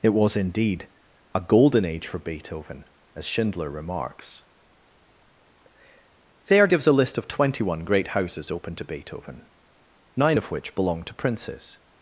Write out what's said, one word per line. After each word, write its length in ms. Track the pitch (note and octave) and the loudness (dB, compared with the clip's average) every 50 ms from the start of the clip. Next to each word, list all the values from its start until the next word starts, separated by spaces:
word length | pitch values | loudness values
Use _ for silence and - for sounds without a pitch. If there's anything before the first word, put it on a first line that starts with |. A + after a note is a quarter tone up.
It 80 | - A2+ | 4 4
was 260 | G2+ G#2+ G#2+ G#2 - | 4 6 4 4 4
indeed 540 | G#2 F#2+ F2+ F2 A2 A2+ G#2+ F#2 E2 - - _ _ _ _ _ _ _ _ - | 2 0 -2 0 0 0 0 0 -4 -6 -16 _ _ _ _ _ _ _ _ -6
a 80 | F#2 | -6
"golden 440 | F2 - A2 A2 C3+ D3 B2 A2+ F#2+ | 2 4 6 6 8 6 6 4 2
age 220 | E2 D#2+ E2 - | 0 -4 -6 -8
for 120 | - - E2+ | -8 -10 -8
Beethoven," 680 | - E2+ D#2+ D2+ - - E2+ D#2 D2 - C2+ C#2 C#2 _ _ _ _ _ _ | -8 -8 -10 -8 -10 -10 -10 -12 -12 -12 -16 -18 -18 _ _ _ _ _ _
as 120 | D2+ D2+ | -8 -6
Schindler 420 | - - - A2+ G#2+ F#2 F2 D#2+ D2 | -4 -2 0 -2 -2 -2 -4 -6 -6
remarks. 760 | C#2+ D2+ D#2 E2+ F2+ E2 C2 B1 - - - - - - _ _ _ _ _ _ _ _ _ _ _ _ _ _ _ _ _ _ _ _ _ _ _ _ _ _ _ _ _ - _ _ _ _ _ _ _ _ _ _ _ | -8 -8 -8 -6 -6 -6 -6 -8 -10 -14 -12 -12 -12 -12 _ _ _ _ _ _ _ _ _ _ _ _ _ _ _ _ _ _ _ _ _ _ _ _ _ _ _ _ _ -20 _ _ _ _ _ _ _ _ _ _ _
Thayer 240 | - G3 G3+ G#3 | 2 4 4 6
gives 220 | F3+ F3 D#3 - | 6 4 4 6
a 40 | D#3+ | 4
list 260 | C#3 C3+ B2+ - - | 6 6 4 2 0
of 100 | - - | -4 -6
twenty 340 | - - - C#3+ C#3 C3 - | -6 -2 0 0 0 0 -2
one 220 | A2 F#2 E2 D#2+ E2 | -2 -2 -2 -4 -2
great 240 | F2+ G2+ G2 F2+ | 2 2 2 2
houses 420 | - - G2+ F#2 F2 - E2 D2+ - | 0 -2 -2 -2 -2 -4 -6 -6 -6
open 260 | F2+ E2+ - - E2+ | -6 -8 -8 -10 -10
to 80 | - E2 | -10 -10
Beethoven, 680 | - D#2+ C#2+ C#2+ - - - - - B1+ A#1+ - _ _ _ _ _ _ _ _ _ _ _ _ _ _ | -10 -10 -12 -10 -12 -14 -12 -12 -14 -16 -16 -20 _ _ _ _ _ _ _ _ _ _ _ _ _ _
nine 220 | B2+ C#3 D#3 D#3 | 2 2 4 2
of 160 | A2+ - - | 2 0 -2
which 240 | E2+ D2 - - _ | -8 -8 -8 -6 _
belonged 320 | - F#2+ F2+ E2+ E2 F2 | -2 0 0 -2 -4 -6
to 60 | - - | -12 -10
princes. 680 | - - C3 A#2 G#2+ - - C2+ - - - - _ _ _ _ _ | -4 -4 -2 -2 -2 -4 -6 -8 -8 -10 -10 -10 _ _ _ _ _